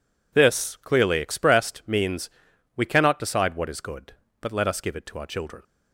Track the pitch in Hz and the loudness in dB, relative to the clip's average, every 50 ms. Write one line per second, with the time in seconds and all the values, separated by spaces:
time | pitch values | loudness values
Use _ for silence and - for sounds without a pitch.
0 | _ _ _ _ _ _ _ 143 147 123 - - - - - _ _ - 139 131 | _ _ _ _ _ _ _ 6 6 6 4 0 -8 -8 -12 _ _ 0 2 4
1 | 110 92 85 80 73 - - - - 156 123 113 - - - - _ - 110 104 | 4 4 2 -2 -2 -6 -8 0 4 4 4 4 2 -2 -14 -14 _ -2 0 0
2 | 98 92 92 85 - - _ _ _ _ _ _ _ _ _ - 117 - - 151 | 0 0 -2 -6 -10 -14 _ _ _ _ _ _ _ _ _ -4 -4 2 2 2
3 | 151 147 147 _ 113 - - 110 98 92 85 82 82 78 73 - - - 73 67 | 4 4 0 _ -6 -4 -2 0 0 0 -2 -4 -6 -6 -6 -12 -12 -12 -12 -12
4 | - - - _ _ _ _ _ - 113 107 104 101 98 90 - - 92 76 - | -14 -20 -20 _ _ _ _ _ -10 -6 -4 -2 -2 -2 -2 -4 -6 -8 -8 -8
5 | _ - - 85 76 - - 95 82 78 - - _ _ _ _ _ _ | _ -12 -12 -12 -12 -8 -8 -8 -8 -8 -12 -18 _ _ _ _ _ _